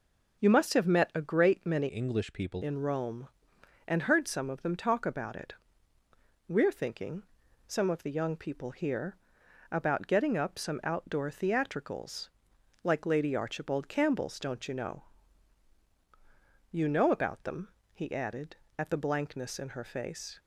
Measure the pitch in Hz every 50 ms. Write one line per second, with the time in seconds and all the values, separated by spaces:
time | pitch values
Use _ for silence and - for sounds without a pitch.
0 | _ _ _ _ _ _ _ _ 202 208 214 269 320 - - 254 175 180 175 175
1 | 170 - - 160 147 - 165 160 170 185 196 - _ 175 165 151 143 135 - 110
2 | 127 127 117 110 101 - - - 98 90 - 90 92 147 143 139 143 143 143 135
3 | 123 117 113 120 131 - _ _ _ _ _ _ - - _ _ _ - 165 165
4 | - - 302 339 285 - - - 135 135 135 131 - 170 175 - - 233 226 233
5 | - 160 - 143 113 113 113 - - - - - _ _ _ _ _ _ _ _
6 | _ _ _ _ _ _ _ _ _ - 170 202 320 403 - - 139 120 117 -
7 | 95 101 147 196 - _ - _ _ _ _ _ _ - - 220 196 190 170 160
8 | - 147 139 156 160 160 160 160 - 151 143 - 135 123 - - 175 147 131 110
9 | 135 196 - _ _ _ _ _ _ _ - - - - - 165 - 156 143 -
10 | - - 180 202 285 302 233 156 143 185 _ - - - 151 - - 151 165 180
11 | - - 160 147 139 147 - - - 185 214 254 269 - - 143 - - 92 67
12 | 55 - - - - - _ _ _ _ _ _ _ _ _ _ _ 180 160 151
13 | - 165 156 151 147 147 135 113 110 117 - - 147 - 139 139 139 - - 285
14 | 294 311 262 - - - - - - 139 127 123 - - 131 127 120 - - -
15 | - - _ _ _ _ _ _ _ _ _ _ _ _ _ _ _ _ _ _
16 | _ _ _ _ - - - - _ _ _ _ _ _ - 170 156 147 147 160
17 | 233 339 302 - - - - - _ - - - 190 - _ _ _ _ _ -
18 | 165 - - 131 131 107 107 127 151 160 - _ _ _ _ - 156 - 170 147
19 | 143 143 147 147 147 143 - 135 127 127 - - 139 131 - 127 117 - - 135
20 | - - 170 - - - - - _